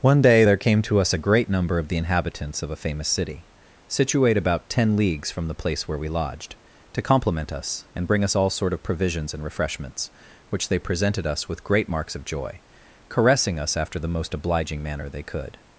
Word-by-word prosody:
One 140 +1 +6
day 115 -3 +9
there 100 -1 +7
came 110 +2 +3
to 105 -2 +3
us 95 - +3
a 85 -2 -2
great 110 +2 +4
number 90 -2 +1
of 80 -3 -3
the 85 - -1
inhabitants 80 -3 -2
of - - -6
a - - -6
famous 75 0 -3
city, - - -1 0.4
situate 130 -5 +4
about 85 -4 0
ten 110 -4 +3
leagues 90 -8 0
from 85 -2 -5
the - - -9
place - - -3
where 75 - -3
we 75 +1 -5
lodged, 80 -5 -5 0.4
to - - -2
compliment 90 - +1
us - - -5
and 90 0 -5
bring 105 -1 +3
us 100 - +2
all 95 -1 +3
sort 95 -1 -1
of 85 - -4
provisions 85 -4 -2
and 75 0 -9
refreshments, 75 - -4 0.4
which - - -3
they - - +1
presented 95 -2 -1
us 75 - -3
with - - -8
great 100 -1 +2
marks 80 -2 -4
of - - -10
joy, - - -7 0.5
caressing 115 - +4
us 80 +3 0
after 80 +2 -3
the 80 - -5
most 80 -1 -4
obliging 80 -3 -2
manner 75 -1 -7
they 70 +1 -10
could. - - -9
90 Hz, 215 wpm, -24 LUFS, 80-105 Hz, 0.5 s, day